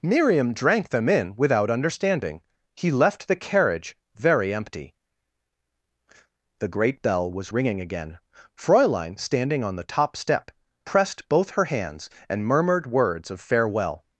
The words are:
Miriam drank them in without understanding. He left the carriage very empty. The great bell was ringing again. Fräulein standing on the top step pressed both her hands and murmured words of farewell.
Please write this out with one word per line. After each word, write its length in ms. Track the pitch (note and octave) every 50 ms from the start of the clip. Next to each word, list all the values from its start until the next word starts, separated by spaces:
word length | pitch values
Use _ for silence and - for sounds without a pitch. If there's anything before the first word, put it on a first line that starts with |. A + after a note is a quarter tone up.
| -
Miriam 480 | E3 A3+ E4 D#4+ C4 F#3 D3 B2 A#2+
drank 380 | A#2 - B2 D3+ G#3 A#3 E3 -
them 180 | - A#2 A2
in 280 | C#3 - C#3 F#2+ F2 G2+
without 340 | A2+ C#3 C#3+ B2+ G#2+ G#2 G#2
understanding. 720 | A2+ A#2+ C#3 E3 - - - G3 F#3+ D3+ G#2+ D#2+ D2+ E2 _ _ _ _ _ _ _
He 140 | - - F3
left 380 | C#3 B2+ D3 G3+ - - -
the 80 | - F#3+
carriage 600 | F3+ - - - G3+ E3+ G#2+ E2+ E2 - - - _ _ _ _
very 360 | - A#2 E3 E3 B2 G2 F#2+
empty. 440 | G2+ G#2+ G#2+ - - D#2 C#2 - _ _ _ _ _ _ _ _ _ _ _ _ _ _ _ _ _ _ _ _ _ _ _ _ - - _ _ _ _ _ _ _
The 100 | _ G#2+
great 360 | F#2+ F2 G2 A2 B2+ C3+ _
bell 280 | - A2+ F#2+ F2+ F2+ F2+
was 220 | F2+ F#2+ F#2+ -
ringing 320 | G#2 A#2+ C3 B2+ G#2 F#2+
again. 380 | F#2 E2+ F#2 E2+ D#2 D#2 D#2+ - _ _ _ - - _ _
Fräulein 640 | - - - F#3 B3 C#4 G3+ B2 F2+ E2 E2 F2 -
standing 440 | - - D3 B2 B2+ C#3 D3+ C#3 A#2
on 120 | G2+ F#2+
the 160 | F2+ E2+ -
top 240 | - - D3 - -
step 360 | - - - D3 - - - _ _ _ _ _ _ _
pressed 420 | - - G3 F#3+ - - - -
both 300 | _ D3 E3 G3 - -
her 80 | - F#3+
hands 460 | D3 D3+ A#2 F#2 D#2 D2+ D2+ - - - - -
and 180 | _ G2 G#2 G#2
murmured 460 | A2+ C3+ D3+ E3+ F3+ F3+ F3+ D3+ B2+
words 380 | A#2 C3 B2 F#2+ E2+ E2 - -
of 100 | G2 F2+
farewell. 640 | - - B2+ A#2 A#2 A2 G2+ A2 G2 E2 D2+ D#2 _ _ _